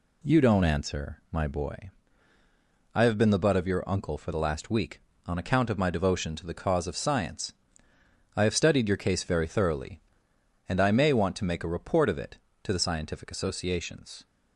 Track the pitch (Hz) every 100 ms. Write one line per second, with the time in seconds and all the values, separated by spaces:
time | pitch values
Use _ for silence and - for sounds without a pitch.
0 | _ _ 143 156 127 101 85 73 - 73
1 | 71 76 _ 82 76 71 71 - 92 _
2 | _ _ _ _ _ _ _ _ _ -
3 | 120 107 110 101 101 95 87 90 - 98
4 | - 73 - 80 78 76 - 110 82 -
5 | _ _ - 87 - 131 117 101 90 85
6 | 95 90 82 80 82 - - 92 87 -
7 | - 139 73 80 - _ _ _ _ _
8 | _ _ _ - 107 - 156 147 107 98
9 | 98 90 - 85 80 - 92 73 - -
10 | _ _ _ _ _ _ - 95 98 110
11 | 151 127 95 - 92 85 85 85 - 170
12 | 135 71 55 - _ _ - 90 - 80
13 | 78 - - - 95 - 90 87 - -
14 | - - _ _ _